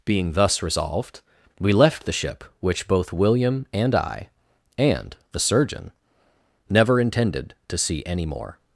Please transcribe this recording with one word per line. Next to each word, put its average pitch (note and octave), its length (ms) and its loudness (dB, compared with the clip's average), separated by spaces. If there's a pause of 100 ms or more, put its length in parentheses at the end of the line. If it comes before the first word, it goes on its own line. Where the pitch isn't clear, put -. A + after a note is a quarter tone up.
Being F#2 280 0
thus G2 300 2
resolved, D#2+ 580 -4 (380)
we G2+ 140 2
left C3+ 320 4
the - 60 -4
ship, - 320 -6 (160)
which - 280 -2
both F#2 260 0
William B2 580 0
and A2+ 220 0
I, - 360 -4 (480)
and F#2 380 0 (160)
the - 80 -6
surgeon, - 520 0 (800)
never A2+ 300 4
intended A2+ 540 -2 (140)
to F2+ 100 -6
see - 280 -4
any F2 200 -4
more. B1 360 -10 (140)